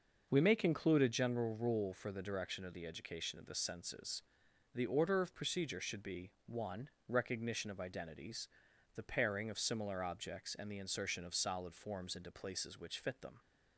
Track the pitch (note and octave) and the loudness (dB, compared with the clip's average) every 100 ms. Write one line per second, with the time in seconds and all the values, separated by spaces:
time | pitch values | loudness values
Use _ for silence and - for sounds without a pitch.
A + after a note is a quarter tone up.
0 | _ _ _ C#3 F3+ A3 F3+ D3+ E3 D#3 | _ _ _ 6 8 6 6 6 6 8
1 | B2+ A2 B2 A#2+ A2+ A2 A#2+ A2 G2 F2+ | 8 6 2 4 2 2 2 4 2 0
2 | A2 G2 F#2 G2 F2+ - F#2 F2+ E2 E2+ | -4 -4 -2 -2 -2 -4 -6 -6 -6 -8
3 | - E2 - - - E2+ - F2 - - | -8 -6 -6 -8 -8 -4 -4 -4 -8 -8
4 | - - _ _ _ _ _ A#2+ A#2 C3 | -6 -8 _ _ _ _ _ -2 2 4
5 | E3 F#3+ F3+ - D3+ F3+ D3+ F#2 - G#2 | 4 4 2 -2 -2 0 -2 -2 -4 -4
6 | G2 F2+ F#2 _ - A#2 G2+ G#2 C#3 _ | -4 -6 -8 _ -8 -4 -4 -4 -10 _
7 | - B2 A#2+ A#2+ A#2 A2 G#2+ F#2+ F#2 F#2+ | 0 0 2 -2 -2 -2 -4 -6 -6 -6
8 | E2+ D2+ D#2+ - - - _ _ _ - | -8 -8 -8 -8 -10 -14 _ _ _ -10
9 | - - A2+ G2+ A2 G2+ - A2+ G2+ F#2+ | -2 2 2 2 -2 -2 0 0 0 0
10 | F2+ E2+ - F#2+ - - G#2 G2+ F#2+ - | -2 -4 -6 -6 -8 -8 -6 -6 -4 -2
11 | G2 - F2 - G2+ F#2 F2+ - G#2 G2 | -2 -4 -2 0 0 0 -4 -8 -6 -4
12 | F2+ F#2 F2 - G2 F2+ - - E2+ - | -4 -6 -8 -6 -4 -4 -4 -8 -8 -4
13 | - - C2 A2+ _ _ _ | -4 -4 -12 -14 _ _ _